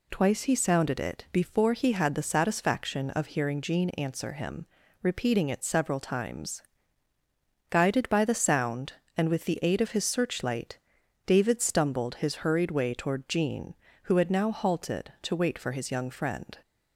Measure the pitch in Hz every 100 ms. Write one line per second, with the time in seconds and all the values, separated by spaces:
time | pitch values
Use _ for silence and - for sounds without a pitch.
0 | _ - 190 214 - 254 - 170 156 -
1 | 87 - - 180 175 - 220 233 262 196
2 | 147 151 - 156 165 - 165 127 - 143
3 | 135 - 151 160 143 143 143 170 180 -
4 | 139 131 - 147 87 67 170 _ _ _
5 | 180 - 240 214 147 123 - 165 156 135
6 | - 127 104 62 - - _ _ _ _
7 | _ _ _ _ _ _ _ 170 175 254
8 | 240 208 214 226 - 143 120 120 139 -
9 | _ - 160 165 - - 170 190 226 214
10 | - - 247 - 127 117 - - _ _
11 | _ _ - 185 208 233 - - 147 127
12 | 120 - 151 - 160 160 175 147 123 120
13 | 143 135 - 170 147 110 - - _ _
14 | - 180 175 190 214 220 190 170 - 98
15 | - - - 165 170 - - 131 - 127
16 | 123 - 143 73 - - _ _ _